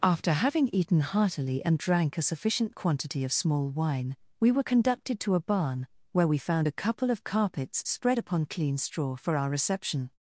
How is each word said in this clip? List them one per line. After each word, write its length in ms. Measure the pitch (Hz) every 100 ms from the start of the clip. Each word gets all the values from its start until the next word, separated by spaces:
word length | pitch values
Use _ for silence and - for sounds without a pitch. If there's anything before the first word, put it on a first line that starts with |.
After 300 | 190 170 -
having 340 | 151 247 320 262
eaten 280 | 190 170 165
heartily 600 | 139 208 208 - 131 131
and 140 | 170 160
drank 400 | - 175 156 165
a 60 |
sufficient 500 | 160 160 220 - 226
quantity 500 | - 180 143 143 139
of 80 | 131
small 380 | - 160 147 139
wine, 480 | 139 160 135 127 139 - _
we 120 | 226
were 120 | 254
conducted 560 | - 247 233 - - 240
to 160 | -
a 40 | 180
barn, 460 | - 202 147 127 127 - -
where 160 | 180 170
we 120 | 147
found 280 | - 165
a 300 | 151 - 214
couple 160 | - 254
of 140 | 233
carpets 580 | - 214 202 - 131 -
spread 380 | - - 247 247
upon 280 | - 170 156
clean 300 | - 147 139
straw 400 | - - 139 131
for 220 | - 151
our 140 | 139
reception. 580 | 143 - 190 - 143 127 _